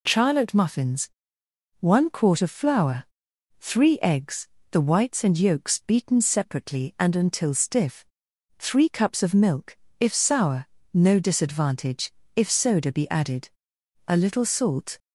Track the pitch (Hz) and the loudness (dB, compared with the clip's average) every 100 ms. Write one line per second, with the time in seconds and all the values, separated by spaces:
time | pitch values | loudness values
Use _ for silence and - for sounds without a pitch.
0 | - 220 254 294 233 202 170 - 127 131 | 0 0 2 2 0 0 0 -2 -4 -4
1 | - _ _ _ _ _ _ _ 170 220 | -8 _ _ _ _ _ _ _ 2 2
2 | 330 - 208 170 175 - 294 269 143 127 | 2 2 2 2 -2 -2 0 2 0 -2
3 | - _ _ _ _ _ - 220 302 302 | -10 _ _ _ _ _ -4 2 2 4
4 | 185 139 139 - - - _ 175 143 175 | 0 -2 -4 -12 -14 -20 _ -2 2 2
5 | 247 - 208 165 196 156 - - - 233 | 0 0 0 2 2 0 -2 -6 0 -2
6 | - 247 220 208 - 147 - 135 131 - | 2 0 2 -2 -2 -8 -6 -6 -6 -2
7 | 180 180 180 - 156 135 - 247 147 - | 0 2 -2 -2 -4 -2 -2 -2 -2 -6
8 | _ _ _ _ _ _ - 262 320 - | _ _ _ _ _ _ -2 2 2 2
9 | 214 - 180 202 208 143 - - - _ | -2 0 2 4 4 0 -6 -20 -20 _
10 | 233 - - 285 170 131 - - _ 175 | -2 0 0 2 0 -2 -8 -20 _ 2
11 | 180 196 180 170 147 147 147 131 135 123 | 4 4 0 -2 -2 -2 -2 -2 -6 -6
12 | - - - - 214 - 254 185 143 139 | -10 -12 -6 -4 -2 0 0 0 0 -4
13 | 147 165 143 127 - _ _ _ _ _ | -2 -2 -2 -6 -10 _ _ _ _ _
14 | - 175 190 247 233 - 233 139 - - | -2 0 0 -2 -4 -2 -2 -2 -8 -16
15 | _ | _